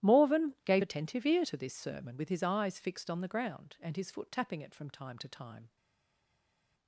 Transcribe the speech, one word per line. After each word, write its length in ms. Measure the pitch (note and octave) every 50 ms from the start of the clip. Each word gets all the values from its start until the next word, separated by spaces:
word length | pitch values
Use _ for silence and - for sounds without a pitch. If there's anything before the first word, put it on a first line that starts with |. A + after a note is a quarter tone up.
| -
Morvan 520 | G3 A#3 C#4+ D4+ C4 D4 D#4+ D#4+ D4 - _ _
gave 180 | - F#3+ G3
attentive 460 | G3 F#3+ - D3 D#3 D#3 - B3 A3
ear 180 | C#4+ E4 F4+ E4
to 120 | - -
this 160 | C3 C3 B2+
sermon, 460 | - - - C#3 C#3+ C#3+ C#3+ B2+ A#2+ C3
with 100 | D#3 -
his 140 | F#3+ D#3+
eyes 360 | F#3 F3 F#3+ G#3+ G#3 F#3+ F3+ -
fixed 320 | - F#3 F3+ - - -
on 120 | E3+ F3
the 60 | F#3 F#3
ground, 500 | - A3 B3+ G#3+ C#3+ - - - - _
and 160 | - E3 D3+
his 140 | G3 F#3 -
foot 200 | - G3+ - _
tapping 300 | - C4 B3 _ F#3 D#3
it 140 | C#3 B2+ -
from 160 | - D3+ C#3
time 260 | - - C3+ C3 A#2+ A#2
to 100 | - C3
time. 420 | - - C3 A#2 A2 A2+ A2+ A2+ _ _ _ _ _ _ _ _ _ _ _ _ _ _ _ _ _ _ _ _ _ _ _